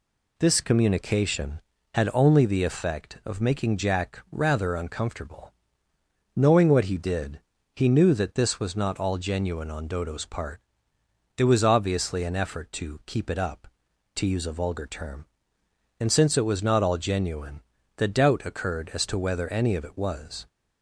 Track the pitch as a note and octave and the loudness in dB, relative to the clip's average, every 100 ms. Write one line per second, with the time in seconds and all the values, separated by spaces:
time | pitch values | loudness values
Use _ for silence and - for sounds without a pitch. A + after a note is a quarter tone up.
0 | _ _ _ _ E3 - - A#2 A2+ F#2 | _ _ _ _ 2 2 2 4 4 2
1 | - G#2 G#2 - C#2+ D2+ _ _ _ - | 0 -2 0 -4 -6 -8 _ _ _ -2
2 | G#2 B2 C#3+ D3+ A#2 F#2+ F2+ - F2 D#2 | 0 4 6 6 4 2 0 -2 -6 -6
3 | - - - G2+ A#2 C#3 A#2 G2+ G2+ F#2 | -12 -16 -10 -4 -2 0 -2 0 0 0
4 | F2 - _ - D#3 C3 F#2 E2+ E2+ - | -2 -10 _ -4 -2 0 -2 -4 -6 -6
5 | A2+ - D2+ - - _ _ _ _ _ | -6 -6 -16 -16 -20 _ _ _ _ _
6 | _ _ _ - C#3 E3+ E3 C#3 G2 F#2 | _ _ _ 2 6 6 6 4 2 -4
7 | F#2 E2+ C#2+ D2 _ _ _ - C3 C3+ | -2 -4 -6 -12 _ _ _ 0 4 6
8 | F#3 A#2 G2 - B2 - G2 G2+ G2 F#2 | 6 4 0 0 -2 -2 -6 -2 -4 -2
9 | F#2+ F#2+ F#2 F#2+ F#2+ E2 D#2+ D#2 D#2+ F2+ | -4 -4 -2 -2 -2 -4 -8 -8 -6 -6
10 | E2 D#2 - - D2+ - _ _ _ _ | -6 -8 -10 -8 -10 -12 _ _ _ _
11 | _ _ _ - B2+ A#2+ A2 A2+ G2 F2+ | _ _ _ 0 4 6 6 4 2 -2
12 | - F2+ F2 F#2 F#2+ E2 D#2 - D#2+ D2 | -2 -4 -4 -2 -4 -6 -12 -10 -10 -10
13 | - A2+ - F2 F2+ - - _ _ _ | -8 -6 -4 -4 -4 -6 -20 _ _ _
14 | _ - G2+ F#2 E2 D#2 F2 D#2+ D2 - | _ -4 -2 -2 -4 -4 -4 -4 -10 -10
15 | D#2 C#2 D2+ _ _ _ _ _ _ _ | -10 -12 -16 _ _ _ _ _ _ _
16 | A2+ - D#3 C3+ A2 G2 G#2+ A2 F#2+ F2 | 0 4 4 4 0 0 2 2 2 0
17 | F#2 G2 F#2 D#2 D2 D2 _ _ _ - | -2 -2 -2 -6 -10 -16 _ _ _ -4
18 | G#2+ G2 C#3+ A#2+ F2 - F#2+ E2 D#2+ F#2+ | -2 4 4 2 -4 -6 -6 -6 -8 -6
19 | - G2+ F#2 F2 E2+ G#2+ A#2+ F2+ - - | -4 -2 -2 -2 -2 0 0 0 -4 -6
20 | G2 D2+ D2+ - - _ _ _ | -6 -6 -10 -14 -14 _ _ _